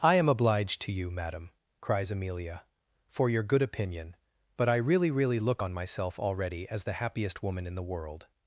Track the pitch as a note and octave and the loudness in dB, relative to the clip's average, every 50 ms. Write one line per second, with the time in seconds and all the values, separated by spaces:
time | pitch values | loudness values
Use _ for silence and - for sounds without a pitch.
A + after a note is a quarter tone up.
0 | D#3+ D#3+ F3+ F#3 E3 D3 C3+ A2+ A#2+ A2+ G#2+ G#2 G#2 G2 - - - - G2+ F#2+ | 6 6 6 6 6 6 6 6 6 4 4 4 0 -2 -4 -4 -4 -4 -2 -2
1 | F2+ F2+ F2 F2+ E2+ E2 D#2+ E2 E2 E2+ _ _ _ _ _ _ - - A2 G2 | -2 -2 -4 -4 -4 -4 -6 -8 -12 -14 _ _ _ _ _ _ -2 0 0 0
2 | G2 F#2 G#2 G2 F#2+ F#2 F2+ F2 F2 E2 E2+ F2 _ _ _ _ _ _ _ _ | 0 -2 -2 -4 -4 -4 -4 -6 -6 -8 -10 -12 _ _ _ _ _ _ _ _
3 | _ _ - - C3 B2 A#2 A2+ G#2+ G2+ C#3 C3+ C#3 - - - G#2 F#2 F2 E2 | _ _ 0 2 2 4 4 2 2 2 2 2 2 0 -2 -4 -4 -4 -4 -8
4 | D#2+ F2 F2+ _ _ _ _ _ _ _ _ - B2 A#2+ A#2+ A#2+ A#2 C3+ F3 F#3 | -10 -12 -14 _ _ _ _ _ _ _ _ 0 2 4 4 2 2 2 2 4
5 | F3 E3 C#3 C3+ C#3 B2+ B2 A2+ G#2+ A#2+ A#2+ - G#2 F#2 F2+ F2 F2+ - - - | 2 2 2 2 2 2 2 2 2 0 0 0 -2 -4 -4 -4 -4 -4 -2 -2
6 | F#2+ F#2 - - G#2+ G2+ G2 F#2 F#2+ F2+ F2 E2+ F#2 - A2 G#2+ - A2 F#2+ - | -4 -4 -4 -2 -2 -2 0 -2 -2 -4 -4 -6 -8 -6 -6 -6 -4 -6 -4 -4
7 | A#2+ A#2 - A#2+ G#2 F#2+ - - - G2 F#2 F#2 F2+ F2 F2+ F#2 F2+ F2+ F#2 E2+ | -6 -4 -2 -2 -4 -4 -4 -4 -4 -4 -4 -4 -6 -6 -6 -6 -6 -6 -6 -6
8 | D#2+ D#2 D2+ D#2+ - _ _ _ _ | -6 -8 -12 -14 -16 _ _ _ _